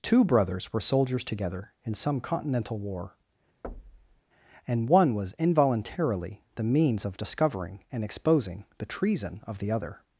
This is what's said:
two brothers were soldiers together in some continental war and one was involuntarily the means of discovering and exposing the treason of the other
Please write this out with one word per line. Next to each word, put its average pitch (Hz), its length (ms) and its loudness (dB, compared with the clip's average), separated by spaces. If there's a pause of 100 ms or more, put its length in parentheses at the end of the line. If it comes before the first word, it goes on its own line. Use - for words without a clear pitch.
two 240 240 6
brothers 98 480 2
were 113 80 0
soldiers 127 420 0
together 95 500 -6 (100)
in 113 100 -4
some 139 280 0
continental 123 580 -2
war 95 360 -8 (1500)
and 117 220 0
one 160 260 6
was 98 240 -4
involuntarily 131 1040 0 (120)
the 117 80 -4
means 123 420 2
of 98 140 -6
discovering 98 640 -4 (100)
and 117 100 -2
exposing 107 600 0 (140)
the - 80 -8
treason 110 600 -4
of 104 120 -8
the 101 120 -2
other 101 300 -4 (180)